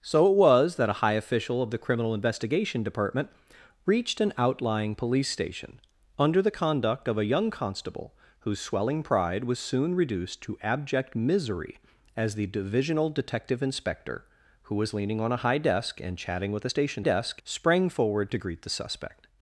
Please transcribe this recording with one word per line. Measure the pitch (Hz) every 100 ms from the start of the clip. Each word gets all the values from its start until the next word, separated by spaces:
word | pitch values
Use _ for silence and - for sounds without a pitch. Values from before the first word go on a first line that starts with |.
So | - 156 190
it |
was | 196 175 127 160 170
that | 110
a | 101
high | 110
official | 107 - 120 - 123
of | 120
the | 113
Criminal | - 117 113
Investigation | 110 117 110 110 160 214 123
Department | 107 - 101 127 185 - _ - - _
reached | - 226 240 -
an | 208
outlying | - 123 123 120 107 107
police | 104 120 131 131
station | - - - - - _ _ _ -
under | 147 175
the | 202
conduct | - 160 147 113 123 -
of | 110
a |
young | 104 143 220
constable | - 107 98 - - - _ - _
whose | - 101
swelling | - 101 110 156
pride | 151 107 87 95
was | 123 123
soon | - 127 156
reduced | 180 151 95 87 -
to | - 101
abject | 107 135 143 131 135
misery | 117 120 196 127 87 - - _ _ _ -
as | 110
the | 107 101
divisional | 101 98 117 139 156 156
detective | 147 - 113 - 127
inspector, | 135 - - 78 71 53 - _ _ _
who | -
was | 104 107
leaning | 104 101 110
on | 113
a | 123
high | 120 139
desk | 151 90 - -
and | 90 90
chatting | - 90 98
with | 104
a | -
station | - 143 -
desk, | 101 95 - -
sprang | - - 165 180 185
forward | - 110 104 98
to | 120
greet | 95 82
the | -
suspect. | - - - - - _ _